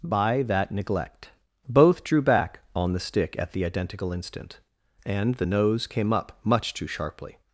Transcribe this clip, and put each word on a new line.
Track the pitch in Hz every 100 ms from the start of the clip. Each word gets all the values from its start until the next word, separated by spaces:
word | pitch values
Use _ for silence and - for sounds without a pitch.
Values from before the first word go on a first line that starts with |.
By | 170 104 107 127
that | 120 98 98
neglect, | 101 98 95 69 _ - _ _ _ -
both | 127 160 175
drew | - 156
back | 139 117 82 - _
on | 92 90
the | 90
stick | - 104 80 -
at | 87
the | 95
identical | 87 92 90 95 92
instant, | 87 - - - - _ _ _ _ -
and | 101 110
the | 123
nose | 90 104 107 113 -
came | - 104
up | 107 - -
much | 107 117 -
too | - 78
sharply. | - 78 - - - _